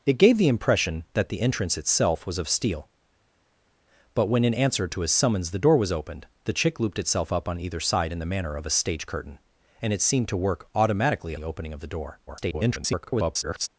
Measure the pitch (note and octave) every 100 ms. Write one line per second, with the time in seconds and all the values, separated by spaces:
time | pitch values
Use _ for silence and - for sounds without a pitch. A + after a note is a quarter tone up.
0 | - B2+ G3+ A3+ E3+ A2+ - G#2 - D#2+
1 | D#2+ A2 G2 F2+ A#2+ - F2+ - - -
2 | G2+ E2 - F2+ E2 - A#2 D2+ - _
3 | _ _ _ _ _ _ _ _ _ _
4 | _ - G#2 A#2+ A#2+ A2+ C3+ - F#2 -
5 | E2 - C3 G2+ E2+ F#2+ D3 D3+ F#2+ E2
6 | D2 D#2 - _ - - E3 - A2 F#2+
7 | F2 F#2+ E2+ F2+ F2 F2 F2 E2 - G2
8 | E2 E2+ E2+ F#2+ E2 D2 D#2 - - D#2+
9 | - D#2+ - - _ _ _ _ A2+ G2+
10 | - C3+ A2+ F#2+ G2 F2 - G#2 A2 G2+
11 | C3 A#2+ E2 D#2 D#2 D#2+ D#2+ D2 D2+ E2
12 | C#2+ - - C#2 F#2+ E2 A#2 - - F2+
13 | - F#2 E2 - - - -